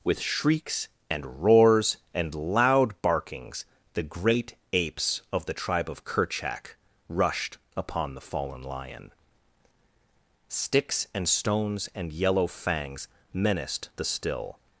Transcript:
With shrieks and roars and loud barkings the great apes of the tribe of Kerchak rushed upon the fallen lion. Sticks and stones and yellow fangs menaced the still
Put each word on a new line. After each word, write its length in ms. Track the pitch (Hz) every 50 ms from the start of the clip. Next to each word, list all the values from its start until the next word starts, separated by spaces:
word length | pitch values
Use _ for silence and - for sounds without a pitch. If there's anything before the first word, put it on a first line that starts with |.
| _
With 160 | 87 95 -
shrieks 680 | - - - - - 147 160 156 _ - - - - - _ _ _ _
and 320 | - 76 69 65 64 69 80
roars 540 | 104 113 113 113 113 110 110 107 - - - _ _
and 220 | - 87 85 80 80
loud 680 | 76 76 85 98 113 120 131 135 135 131 117 101 _ -
barkings 640 | 90 85 80 - - 76 65 62 55 - - - _ _ _ _ _ _
the 100 | 95 82
great 520 | 76 78 85 90 113 117 123 120 - - _ _ _ -
apes 480 | 90 85 78 - - - - - - _ _
of 140 | - 90 -
the 80 | - 80
tribe 360 | - - - 90 87 82 80
of 160 | 73 - _
Kerchak 720 | - - 104 92 - - - - 69 58 - - - - _ _ _ _ _ _
rushed 500 | - 85 87 95 82 - - - - - - _ _ _
upon 380 | - - - - 87 78 71 67
the 60 | 65
fallen 420 | - - - 78 69 69 67 65 65
lion. 500 | 67 67 65 65 64 58 - 50 50 _ _ _ _ _ _ _ _ _ _ _ _ _ _ _ _ _ _ _ _ _ _ _ _ _ _ _
Sticks 600 | _ - - - - - 135 - - - - - _ -
and 160 | 98 92 -
stones 580 | - - - 107 104 107 107 104 104 101 - - _
and 180 | 104 87 82
yellow 360 | 76 82 92 95 95 95 90
fangs 600 | 85 - - - 90 82 78 73 69 69 69 - _ _ _ _ _ -
menaced 560 | 95 101 107 101 82 67 - - - - - _
the 100 | - -
still 540 | - - - - 82 69 60 53 50 - _ _ _ _ _